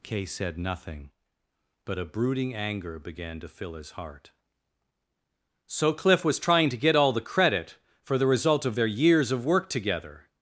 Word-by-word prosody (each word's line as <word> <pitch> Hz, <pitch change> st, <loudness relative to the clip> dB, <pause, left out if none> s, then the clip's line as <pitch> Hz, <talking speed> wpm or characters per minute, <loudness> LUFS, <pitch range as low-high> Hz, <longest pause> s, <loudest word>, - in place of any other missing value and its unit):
Kay 105 Hz, -3 st, -6 dB
said 90 Hz, -3 st, -7 dB
nothing, 85 Hz, -5 st, -9 dB, 0.7 s
but 95 Hz, -2 st, -6 dB
a 90 Hz, -, -5 dB
brooding 130 Hz, +8 st, -3 dB
anger 100 Hz, -6 st, -6 dB
began 80 Hz, 0 st, -11 dB
to -, -, -13 dB
fill 85 Hz, -, -12 dB
his 75 Hz, -1 st, -14 dB
heart. -, -, -15 dB, 1.4 s
So 155 Hz, 0 st, 0 dB
Cliff 185 Hz, +2 st, +3 dB
was 150 Hz, -3 st, 0 dB
trying 170 Hz, -3 st, +4 dB
to 125 Hz, -, -7 dB
get 160 Hz, +5 st, +3 dB
all 140 Hz, -2 st, +5 dB
the 115 Hz, -2 st, -3 dB
credit 170 Hz, -, +1 dB, 0.3 s
for 135 Hz, -, -2 dB
the 135 Hz, -, +1 dB
result 145 Hz, +3 st, +2 dB
of 125 Hz, -5 st, -3 dB
their 115 Hz, -2 st, +1 dB
years 145 Hz, +5 st, +3 dB
of 125 Hz, -2 st, -2 dB
work 185 Hz, +5 st, +1 dB
together! 85 Hz, -, -5 dB
115 Hz, 175 wpm, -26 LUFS, -, 1.4 s, all